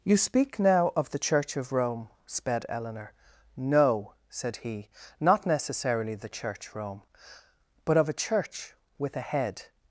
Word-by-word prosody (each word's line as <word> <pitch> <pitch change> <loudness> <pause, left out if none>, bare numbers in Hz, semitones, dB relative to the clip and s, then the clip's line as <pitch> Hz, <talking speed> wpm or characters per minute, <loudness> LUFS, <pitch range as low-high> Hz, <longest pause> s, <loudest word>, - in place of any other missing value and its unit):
'You 205 +1 +6
speak 265 +7 +3
now 190 -4 +5
of 155 -4 0
the 145 - -3
Church 145 -1 +1
of 130 -1 -5
Rome?' 120 -3 -1 0.2
sped 120 -3 -3
Eleanor. 110 -2 -8 0.4
'No,' 130 -6 +3 0.2
said 120 -4 -5
he, 105 -3 -9 0.3
'not 190 +5 +5
necessarily 120 -8 0
the 105 - -11
Church - - -8
Rome; 105 -1 -8 0.8
but 160 0 +4
of 155 -1 +5
a - - -1
church 210 -1 -2 0.2
with - - -4
a - - -3
head. - - -3
130 Hz, 150 wpm, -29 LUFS, 115-160 Hz, 0.8 s, You